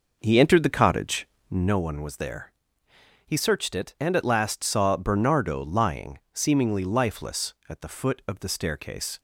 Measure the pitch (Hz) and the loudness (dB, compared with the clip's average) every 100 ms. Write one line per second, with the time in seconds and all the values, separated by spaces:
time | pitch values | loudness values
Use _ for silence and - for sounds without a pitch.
0 | _ _ 110 113 151 175 147 - 107 - | _ _ 4 6 8 6 4 4 4 4
1 | - - - _ _ 92 90 101 82 73 | -4 -6 -8 _ _ -2 0 0 -2 -6
2 | 76 - 69 57 - _ _ _ _ _ | -10 -8 -8 -8 -14 _ _ _ _ _
3 | _ _ _ 156 - 196 - 95 - _ | _ _ _ -2 0 0 -2 -6 -8 _
4 | 156 185 123 113 107 - - 110 98 90 | 0 0 2 0 0 -4 -2 2 2 2
5 | 92 101 123 156 87 69 71 101 107 65 | 0 2 2 2 0 -4 -2 0 0 -2
6 | 50 69 _ - - 143 120 101 92 117 | -12 -16 _ -4 0 2 2 0 0 0
7 | 120 - 64 - - _ - - - - | -2 -4 -10 -8 -8 _ -16 -14 -14 -4
8 | 131 123 - 101 95 - 87 73 - 50 | -4 -4 -8 -8 -8 -4 -4 -6 -10 -10
9 | - - | -10 -10